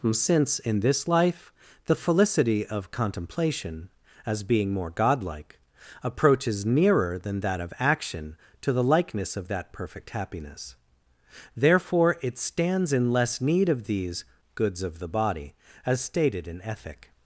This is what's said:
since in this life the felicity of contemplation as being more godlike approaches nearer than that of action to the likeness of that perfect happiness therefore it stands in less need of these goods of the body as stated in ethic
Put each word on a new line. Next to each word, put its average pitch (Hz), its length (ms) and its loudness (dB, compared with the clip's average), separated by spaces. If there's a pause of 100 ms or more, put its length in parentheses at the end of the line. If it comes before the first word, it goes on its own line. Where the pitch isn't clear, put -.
(120)
since 151 460 2
in 107 200 0
this 123 280 0
life 170 440 2 (340)
the 160 100 2
felicity 151 680 2
of 104 260 -6
contemplation 95 960 -4 (360)
as 107 180 -4
being 101 300 2
more 90 160 -2
godlike 98 720 -2 (440)
approaches 123 640 2
nearer 120 540 2
than 98 220 -4
that 92 200 -2
of 87 180 -8
action 82 560 -2 (260)
to 139 120 0
the 123 100 2
likeness 127 540 0
of 90 100 -6
that 92 240 -6
perfect - 400 -12
happiness 85 640 -8 (800)
therefore 170 680 4
it 123 160 -4
stands 180 560 -2
in 123 180 4
less 120 300 0
need 175 280 2
of 123 160 0
these 92 400 -4 (300)
goods 92 280 0
of 82 160 -6
the 87 80 -6
body 85 460 -2 (320)
as 127 160 0
stated 104 460 -2
in 87 140 -10
ethic 98 500 -12 (140)